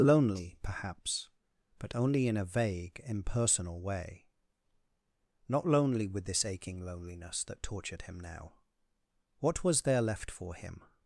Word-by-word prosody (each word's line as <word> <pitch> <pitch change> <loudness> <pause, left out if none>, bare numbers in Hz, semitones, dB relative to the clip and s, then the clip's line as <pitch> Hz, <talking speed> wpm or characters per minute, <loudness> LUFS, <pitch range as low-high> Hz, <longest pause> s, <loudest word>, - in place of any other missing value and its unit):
Lonely, 110 - +6
perhaps, - - -4 0.5
but - - -10
only 130 +2 +3
in 110 -2 +2
a 100 - -1
vague, 90 -3 -2
impersonal 105 -6 +1
way. 95 0 -7 1.2
Not 145 +6 +1
lonely 140 -8 +4
with 100 -1 -6
this 95 +2 +3
aching 95 -2 -7
loneliness 85 -1 -6
that - - -13
tortured - - -7
him 95 -1 -13
now. 85 -2 -13 0.9
What 160 +6 +1
was 170 -7 +6
there 130 -3 +4
left 110 -3 -3
for - - -10
him? - - -14
100 Hz, 135 wpm, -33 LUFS, 90-125 Hz, 1.2 s, Lonely